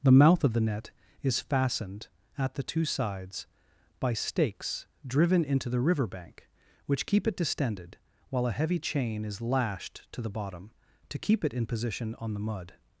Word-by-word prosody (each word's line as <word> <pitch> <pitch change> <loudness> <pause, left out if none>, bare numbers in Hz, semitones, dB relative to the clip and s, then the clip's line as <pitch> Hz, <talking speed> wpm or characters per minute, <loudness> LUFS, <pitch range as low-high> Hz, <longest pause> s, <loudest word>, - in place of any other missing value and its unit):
The 135 - +8
mouth 155 +6 +10
of 135 -5 +4
the 115 - +2
net 110 0 -1 0.3
is 130 -4 +2
fastened, 115 -7 -1 0.3
at 130 -2 -2
the 135 - -2
two 165 +5 0
sides, 100 - -3 0.5
by 125 -2 +1
stakes 110 - -1 0.2
driven 165 +6 +4
into 135 -3 0
the 125 0 +1
river 135 -2 +3
bank, 90 -4 -13 0.4
which 140 -1 +1
keep 205 +2 +2
it 225 - 0
distended; 115 - -2 0.3
while 125 -2 +1
a 115 - -2
heavy 160 +3 +1
chain 115 -10 -1
is 105 +1 -6
lashed 115 -5 -2
to - - -5
the 110 - -3
bottom, 100 -1 -7 0.4
to 145 - -5
keep 215 -5 +2
it 150 - 0
in 120 -2 -1
position 115 -1 -3
on 115 -1 -5
the 105 - -4
mud. 100 -5 -5
120 Hz, 180 wpm, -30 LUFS, 105-140 Hz, 0.5 s, mouth